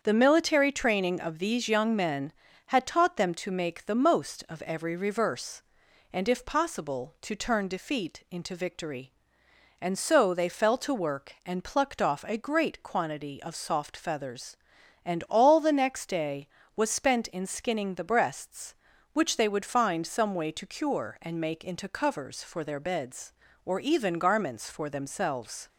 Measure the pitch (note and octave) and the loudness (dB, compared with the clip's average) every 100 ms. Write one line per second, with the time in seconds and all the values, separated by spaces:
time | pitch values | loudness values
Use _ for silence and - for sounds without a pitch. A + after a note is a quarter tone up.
0 | - A3 C4 D#4+ D#4+ D4+ C#4 C#4 A#3+ G#3 | 4 6 8 8 6 4 4 2 0 2
1 | F3+ F3+ E3+ D#3+ G3 A#3+ A3+ G#3+ A3 A3 | 0 -2 -6 -4 -2 0 2 2 2 2
2 | E3+ C#3+ C#3 _ _ _ - C4 B3+ F4 | 2 0 -4 _ _ _ 0 0 2 2
3 | F4 F4 F#3 E3+ - F#3 F3 - - A3 | 2 4 0 0 -4 -2 -4 -4 -2 2
4 | D4+ B3+ C#3 - - D#3+ - D#3+ E3 E3+ | 4 4 0 -12 -14 -12 -6 -4 -4 -2
5 | G3+ G#3 G#3 A#2+ - - _ _ _ _ | -2 0 0 -2 -8 -14 _ _ _ _
6 | _ F#3 G3 B3 - D4+ E4 - D3+ C3 | _ -2 0 0 0 0 0 -4 -6 -6
7 | C#3+ _ - G#3+ - A3 F#3+ F#3 - C#4+ | -6 _ -10 -8 0 0 0 -6 -4 -4
8 | E3 - _ F3+ D#3+ F3+ F3+ - D#3+ B2+ | -4 -10 _ -10 -8 -4 -6 -4 -8 -8
9 | C3+ _ _ _ _ _ _ _ F3+ F#3+ | -12 _ _ _ _ _ _ _ -4 -4
10 | - D#4 G3+ F3+ F3 - A3 B3+ - B3+ | 4 6 6 2 -2 2 2 2 0 0
11 | D#3+ C#3 - - - F3+ - C#4+ C#4 - | 0 -4 -10 -18 -6 -6 -2 0 0 0
12 | F3 C#3+ - A3 C4+ D#4 C4+ - - G3 | 0 0 -4 -6 0 0 0 -4 -4 -4
13 | D#3+ D3+ D3 C#3 E3 - - D#3 D3 - | -2 -6 -8 -10 -10 -10 -2 -2 -2 -10
14 | - D3+ C3+ A#2+ - - _ _ - _ | -6 -4 -6 -10 -14 -18 _ _ -20 _
15 | - E3+ - A3 C4+ D#4+ D#4 C#4+ C4 - | -4 -4 2 6 8 8 6 4 2 -2
16 | - F3+ D3 C#3+ D3 _ _ - G#3+ - | -6 -2 -2 -4 -10 _ _ -2 -2 2
17 | C#4 A#3+ A3 F#3 F#3+ - - A3 G3 F#3 | 2 2 0 -6 -6 -4 -2 -2 -2 -6
18 | E3+ A#3 C#3 - - - - - _ _ | 0 2 2 -4 -16 -16 -16 -18 _ _
19 | _ D4 D#4+ - G#3+ G3+ - B3 A3 E3 | _ 0 0 2 2 2 0 2 2 0
20 | E3 - G#3+ F3+ D#3 - F#3+ - D4+ G3 | -2 0 0 0 -4 -6 -14 -6 -2 -2
21 | G#2+ - E3 E3 D#3+ D#3+ - F3 G3 - | -4 -8 -8 -4 -4 -4 -8 -10 -10 -2
22 | D4 - B2+ - - E3+ D3+ C#3+ D#3+ F3+ | -2 -2 -10 -12 -10 -8 -6 -6 -4 -4
23 | B2+ - - _ _ _ - F#3 A#3+ D#4+ | -6 -12 -18 _ _ _ -4 -2 0 0
24 | G3+ E3+ F3 G#3+ E3 A2+ - - D3+ C#3+ | 0 2 4 4 0 -6 -12 -8 -6 -4
25 | C#3 - F3 C3 A2 - - | -6 -4 -2 -2 -8 -14 -14